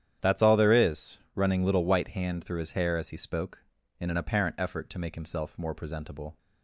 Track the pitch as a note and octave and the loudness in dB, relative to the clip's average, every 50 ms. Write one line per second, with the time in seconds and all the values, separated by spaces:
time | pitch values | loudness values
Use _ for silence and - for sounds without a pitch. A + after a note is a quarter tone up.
0 | _ _ _ _ - F#2+ G2 - A2 A2 A2 G#2 G#2+ G#2+ A2+ B2 A2 E2+ D#2 - | _ _ _ _ 0 2 4 6 6 6 6 6 6 6 6 6 4 4 2 -2
1 | - - - _ _ _ _ F#2 G2 F#2+ F#2 F#2 F#2 F#2+ F#2+ F#2 E2+ F2+ F#2+ F2+ | -4 -6 -6 _ _ _ _ 0 0 2 2 2 2 2 2 2 4 4 2 2
2 | - - - F#2+ F2+ F2+ F2+ E2+ - - F2 E2 D#2+ - - F#2 F2 F2 E2+ E2 | 0 -4 -6 -4 -4 -4 -4 -6 -6 -6 -4 -4 -4 -4 -2 -2 0 0 0 -2
3 | E2 - - - - - - E2 F2 - - _ _ _ _ _ _ _ _ _ | -4 -6 -8 -10 -8 -4 -4 -4 -4 -6 -10 _ _ _ _ _ _ _ _ _
4 | F2 F2 E2+ E2+ E2 - G#2+ G#2 G2 D#2+ - - F#2 - - E2 D#2 _ - F2+ | -4 -2 -2 -2 -2 -2 -2 0 0 -2 -2 -4 -6 -4 -4 -8 -8 _ -8 -6
5 | F2 E2 - E2+ D#2+ - - E2 D#2 - - - E2+ D#2+ D2+ - E2+ D2+ D#2 D#2 | -6 -6 -6 -8 -8 -6 -4 -4 -6 -6 -8 -8 -6 -6 -6 -6 -8 -8 -6 -8
6 | D2+ - D2 D2 D2 D2+ - _ _ _ _ _ | -8 -10 -10 -10 -10 -12 -12 _ _ _ _ _